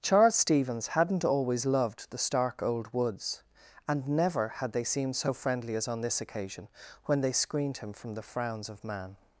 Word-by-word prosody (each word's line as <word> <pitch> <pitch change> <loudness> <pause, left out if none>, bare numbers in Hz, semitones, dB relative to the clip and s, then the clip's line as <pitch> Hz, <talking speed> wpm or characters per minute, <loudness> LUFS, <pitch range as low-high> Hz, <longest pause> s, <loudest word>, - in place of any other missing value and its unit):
Charles 220 +3 +7
Stevens 130 - +3
hadn't 170 +3 +2
always 125 -2 +2
loved 130 -4 0
the 125 - -10
stark 125 -2 0
old 115 -1 -2
woods, 120 -5 -2 0.4
and 145 -2 -1
never 150 -6 +2
had 125 0 -6
they 120 - 0
seemed 130 +1 0
so 135 - +1
friendly 125 -3 -3
as 110 0 -1
on 115 -1 -4
this 120 0 +1
occasion, 100 -3 -8 0.4
when 145 -2 +2
they 130 -1 +1
screened 140 0 +1
him 105 -2 -10
from 110 +1 -10
the 110 - -8
frowns 115 -1 -5
of 105 -2 -14
man. 100 -3 -8
125 Hz, 185 wpm, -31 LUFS, 110-140 Hz, 0.4 s, Charles